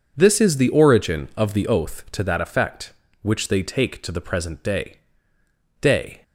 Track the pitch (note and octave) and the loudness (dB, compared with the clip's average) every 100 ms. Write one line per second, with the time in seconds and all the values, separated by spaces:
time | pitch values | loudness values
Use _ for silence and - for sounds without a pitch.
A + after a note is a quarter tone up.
0 | _ - F#3+ - G#3+ C#3 B2+ D3+ D3+ A2+ | _ 2 2 4 2 2 2 6 6 6
1 | - D#2 C2+ - G#2+ G2+ F#2+ A#2+ D#2 - | 2 -6 -6 -4 -2 -2 0 -2 -2 -12
2 | - - F#2+ E2+ - - G#2 - - _ | -12 -8 -4 -4 -2 -2 -4 -6 -20 _
3 | _ _ G#2 A2 - G2 F2+ - B2+ - | _ _ -4 -4 -2 -2 -2 -4 -4 -6
4 | - E2+ - F#2 E2 D#2 G#2 F#2+ - _ | -10 -10 -6 -6 -6 -8 -6 -6 -8 _
5 | _ _ _ _ _ _ _ _ D3 G2+ | _ _ _ _ _ _ _ _ 0 0
6 | A1 - _ | -4 -18 _